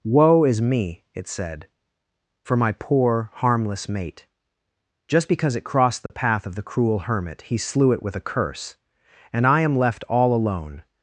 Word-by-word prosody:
Woe 155 +7 +6
is 125 -5 +2
me," 115 -8 -1
it - - -11
said," 80 -2 -8 0.8
for 125 - 0
my 115 -2 +2
poor, 120 -3 0
harmless 115 -6 -1
mate. 95 -6 -8 0.8
Just 165 +2 +2
because 155 -8 0
it - - -9
crossed 125 -4 +2
the - - -14
path 110 -5 0
of 90 - -9
the 105 - -7
cruel 110 -3 0
hermit 90 -6 -5
he 120 - -4
slew 135 +4 +2
it 120 - 0
with 100 -1 -7
a 95 - -6
curse! - - -5 0.6
And 120 +2 +1
I 135 +4 +6
am 155 -4 +2
left 125 -5 0
all 125 +1 +3
alone 90 -10 -3
115 Hz, 175 wpm, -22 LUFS, 105-130 Hz, 0.8 s, Woe